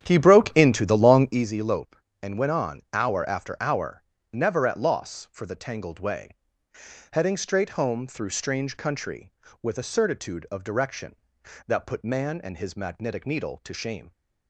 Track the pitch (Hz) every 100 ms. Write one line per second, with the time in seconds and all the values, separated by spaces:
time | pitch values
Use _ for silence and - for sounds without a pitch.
0 | - 175 160 202 226 - 147 113 98 107
1 | 117 131 135 123 110 107 107 92 - _
2 | _ _ 101 101 139 160 90 71 _ 104
3 | 123 95 73 95 - - 120 110 76 -
4 | _ _ _ 117 180 170 123 101 147 123
5 | - - - - 95 92 - 110 90 82
6 | 101 78 50 - _ _ _ - - -
7 | - 156 175 196 - 190 202 - 135 117
8 | 127 - 101 - - 135 135 120 151 143
9 | - 64 - _ - - 117 110 - -
10 | 214 139 - 85 - 95 98 107 135 -
11 | 85 _ _ _ - - - 110 - 120
12 | 113 131 143 165 95 85 98 101 95 85
13 | 113 98 - 151 78 67 - 95 113 98
14 | - _ _ _